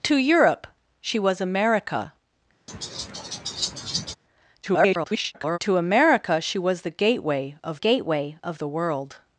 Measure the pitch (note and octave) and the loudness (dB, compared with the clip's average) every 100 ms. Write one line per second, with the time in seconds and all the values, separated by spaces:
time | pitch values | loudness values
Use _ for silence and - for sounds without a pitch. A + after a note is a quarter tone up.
0 | - C#4+ C4 E4 G3+ - - _ _ _ | 2 2 4 6 6 4 -8 _ _ _
1 | - A3+ F#3+ F#3 F#3 F#3+ A3 G#3+ - C3 | -4 0 0 0 -2 0 2 2 0 -6
2 | F#2+ _ _ _ _ _ - - - - | -6 _ _ _ _ _ -18 -14 -12 -12
3 | - - - - - - - - - - | -12 -14 -14 -12 -10 -6 -8 -8 -8 -8
4 | - - _ _ _ _ - E3+ F#3+ F3+ | -8 -14 _ _ _ _ -2 4 4 4
5 | D#3 - - - D3 E3+ - F#3 E3+ G#3+ | -2 -4 -4 -4 -2 -2 2 2 4 4
6 | D#4+ A#3 - D#3+ - G3 F3+ F3+ F3 - | 4 4 2 0 0 -2 0 -2 -6 0
7 | G#3 B3 D3+ C#3 C3+ D3 - D3+ A3 B3 | 0 2 0 -2 -4 -10 -10 -2 2 2
8 | - D3+ C#3+ D#3 E3+ D#3+ D3 D#3 E3+ C#3+ | 2 -2 -2 -8 -10 -6 -6 -2 -2 -2
9 | C#3 - _ | -6 -16 _